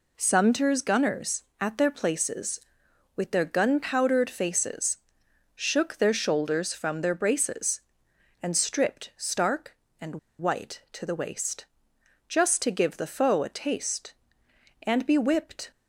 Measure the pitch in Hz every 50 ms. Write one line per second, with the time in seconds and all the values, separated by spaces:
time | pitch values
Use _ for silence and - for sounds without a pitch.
0 | _ _ _ - - - - 185 196 226 240 254 277 277 277 254 - - 196 247
1 | 277 220 - - - - - - _ _ _ _ 196 214 220 - - - 190 -
2 | - 175 160 160 - - - - - - - - - _ _ _ _ _ _ _
3 | _ _ _ - 190 - - 185 165 156 - 180 196 247 277 294 - - - 254
4 | 262 254 262 254 247 247 - - 185 175 175 - - - - - - - - _
5 | _ _ _ _ _ _ _ _ _ _ _ - - - - 285 330 330 - _
6 | 214 208 220 220 - 185 156 151 151 151 156 160 185 - - - - 160 156 156
7 | 170 175 175 175 202 196 277 285 - - - - - - - - _ _ _ _
8 | _ _ _ _ _ _ _ _ - 175 175 - - - - 285 269 - - _
9 | - - _ - - - - - 175 190 262 311 _ - _ _ _ _ _ _
10 | 160 160 151 156 _ _ _ - 165 180 147 - - _ - - _ _ - -
11 | 175 170 175 165 143 - - - - - - - - _ _ _ _ _ _ _
12 | _ _ _ _ _ _ - 311 349 349 - - - 254 185 - 175 160 - -
13 | 160 156 - - 262 269 214 156 139 - _ - - 285 254 - - - - -
14 | _ - _ _ _ _ _ _ _ _ _ _ _ _ _ _ - 220 233 254
15 | 254 - 302 294 226 262 311 320 311 _ - - - - _ _ _